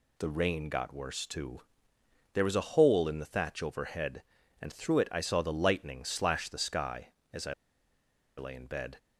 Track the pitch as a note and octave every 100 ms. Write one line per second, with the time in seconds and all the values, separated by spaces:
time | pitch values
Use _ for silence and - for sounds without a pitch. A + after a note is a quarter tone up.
0 | _ _ E2 D2+ F2 E2 D2+ C2+ B1+ C#2
1 | C2+ - - E2 C2+ B1 - _ _ _
2 | _ _ _ - G2 G2 - - D3+ G2
3 | D#2+ D2+ D2+ G2+ D#2 - D#2+ - C#2+ F2
4 | D2 B1+ _ _ _ _ D#2+ - - D#3
5 | - E2+ - F2+ D#2+ D#2 F#2 G2 D2 B1+
6 | - - F2+ D#2+ - - - D#2+ C2+ B1
7 | - _ _ F2 C#2+ C#2 _ _ _ _
8 | _ _ _ - C2 B1+ C2 C#2 B1+ -
9 | _